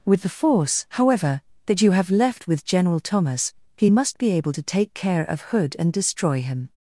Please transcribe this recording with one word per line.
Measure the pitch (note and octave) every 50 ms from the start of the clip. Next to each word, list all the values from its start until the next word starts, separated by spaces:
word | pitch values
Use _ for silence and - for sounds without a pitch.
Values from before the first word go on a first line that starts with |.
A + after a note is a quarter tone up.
| _
With | G3 G3 F#3+ -
the | F#3+
force, | - - - D#4+ C#4 G3 D3+ C3+ - - - _
however, | - - B3+ C4 C4 F#3+ - C#3+ C#3 C#3 _ _ - - _
that | - G#3 F3+
you | G#3+ G3+
have | F#3 F#3+ F#3+ F#3
left | F#3+ G3+ A#3+ B3+ A#3+ - -
with | F3 E3 D3 -
General | - - F3+ F3+ F3+ E3+ D#3
Thomas, | - - G3+ G3+ E3+ C#3 B2+ B2+ - - _ - - _ _
he | - G#3+ G3
must | G3+ A#3+ C#4 - - _
be | B3+ A3+
able | F#3 E3 D3+ D3+
to | C#3+ D#3
take | D3 - - G3 G#3 G3+
care | _ - - G3 F3+ E3 D3+
of | - E3 D3+
Hood | - - - A3 E3 C#3 - -
and | E3 E3+ D#3
destroy | G3 F#3+ - - - - D#3+ C#3 C3
him. | B2+ C3 C3 B2+ B2+ - _ _ _